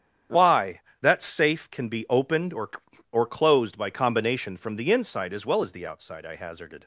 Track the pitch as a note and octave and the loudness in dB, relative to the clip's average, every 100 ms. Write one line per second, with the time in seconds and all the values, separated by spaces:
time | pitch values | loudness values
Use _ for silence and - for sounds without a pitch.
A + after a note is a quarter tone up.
0 | _ _ _ C3+ F3+ C#3 F#2+ F2 _ _ | _ _ _ 4 6 4 0 -10 _ _
1 | C#3 F3+ - - D3+ D#3+ - - A#2 A2+ | 2 2 0 2 2 0 -8 -10 -6 -6
2 | A2 B2 C#3 D#3+ F3 C#3 G#2 - _ _ | 0 0 2 -2 -2 -6 -8 -10 _ _
3 | _ A#2 A#2 - D#3 C#3+ A2 G2+ G2+ - | _ 0 0 2 6 6 4 -4 -6 0
4 | B2+ A#2+ A2 B2+ - F#2 A2 G#2+ C3+ B3 | 2 2 0 -2 -6 -8 -8 -4 0 0
5 | A3 G#2+ F#2 G2+ G#2+ G#3 B2 F2 E2+ D#2 | 0 -6 -6 -6 -2 -2 -2 -6 -10 -12
6 | - E2 D#2+ D#2 E2+ E2 D#2+ C#2+ | -14 -14 -12 -12 -12 -12 -16 -16